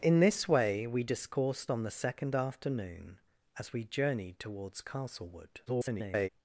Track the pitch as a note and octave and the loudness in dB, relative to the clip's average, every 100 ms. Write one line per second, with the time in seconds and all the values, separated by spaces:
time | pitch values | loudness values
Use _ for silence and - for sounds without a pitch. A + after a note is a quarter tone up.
0 | E3 E3 F#3+ - - C#3+ G#2+ G2+ A#2 B2 | 8 8 8 4 4 4 6 2 0 -2
1 | A#2+ B2 - - C3+ C3+ - A#2 A2 - | 0 -2 -2 0 0 -2 -2 -2 -2 -2
2 | B2+ - C#3 C3+ C3 - C#3+ B2+ F#2 E2+ | -4 -2 -2 0 -2 -2 -4 -2 -4 -10
3 | E2+ F#2 _ _ _ - A2 A#2+ A2 - | -14 -18 _ _ _ -14 -8 -8 -6 -2
4 | C#3+ A#2+ F#2 F2+ A2 G2+ G2 - - C3+ | 0 0 -4 -10 -10 -8 -8 -10 -10 -8
5 | C3 - F2 F2 D#2+ - - B2 B2+ G#2+ | -8 -10 -12 -12 -18 -18 -4 -2 0 -4
6 | G#2 G#2 F#2+ _ | -2 0 0 _